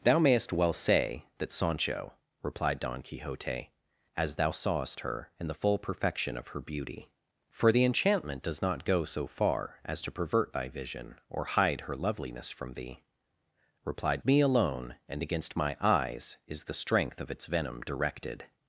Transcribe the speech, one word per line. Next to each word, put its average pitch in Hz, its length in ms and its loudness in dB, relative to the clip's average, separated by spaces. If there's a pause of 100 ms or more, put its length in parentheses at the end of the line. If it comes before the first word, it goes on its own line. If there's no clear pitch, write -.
"Thou 127 140 6
mayest 139 340 4
well 85 220 4
say 69 540 2 (100)
that, - 140 -4
Sancho," 60 600 0 (280)
replied 73 380 0
Don 64 240 -4
Quixote, 65 680 -6 (460)
"as 80 180 0
thou 80 140 2
sawest 78 520 -2
her 57 380 -6
in 85 80 -4
the 78 60 -4
full 104 260 2
perfection - 600 -2
of - 120 -8
her 73 120 -6
beauty; - 500 -8 (400)
for 113 220 6
the 123 100 6
enchantment 123 600 2
does 80 200 -2
not 87 220 -2
go 90 180 4
so 76 240 -2
far 67 580 -2
as - 180 -4
to - 100 -6
pervert 90 400 0
thy 65 160 -4
vision 64 480 -10 (120)
or 78 160 -6
hide 85 380 2
her 69 140 -6
loveliness 69 540 -4
from 65 240 -8
thee; 64 280 -10 (800)
replied 73 420 -2
me 139 160 6
alone 80 560 2 (100)
and 73 160 -4
against 80 320 -2
my 73 240 0
eyes 65 680 0
is 78 200 -8
the - 80 -6
strength - 480 0
of 71 100 -6
its - 160 -8
venom 69 360 -2
directed. 67 640 -6 (220)